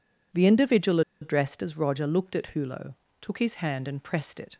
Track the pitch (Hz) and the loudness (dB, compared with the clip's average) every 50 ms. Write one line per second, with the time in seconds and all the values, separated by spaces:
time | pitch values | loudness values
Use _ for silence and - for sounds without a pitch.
0 | _ _ _ _ _ _ - 175 180 196 220 220 277 254 254 208 170 196 175 165 | _ _ _ _ _ _ 2 4 6 6 6 6 6 4 4 4 4 4 2 2
1 | 160 _ _ _ 151 - 160 143 139 135 - - 190 175 151 156 156 139 139 139 | 2 _ _ _ -6 0 0 0 0 0 -4 -8 -8 -8 -4 -2 -2 -2 0 -2
2 | 151 143 160 185 185 190 - 170 - - - 156 143 127 131 - - 139 135 _ | -2 0 0 -2 -2 -2 -6 -6 -6 -4 -6 -6 -6 -4 -8 -10 -12 -14 -14 _
3 | _ _ _ _ - - 196 - 233 226 - - 170 156 139 131 131 139 139 139 | _ _ _ _ -10 -10 -4 -2 -2 -4 -2 -4 -4 -4 -4 -4 -6 -6 -8 -8
4 | _ - - 160 143 - - - - - - | _ -4 -4 -4 -4 -6 -12 -14 -14 -14 -14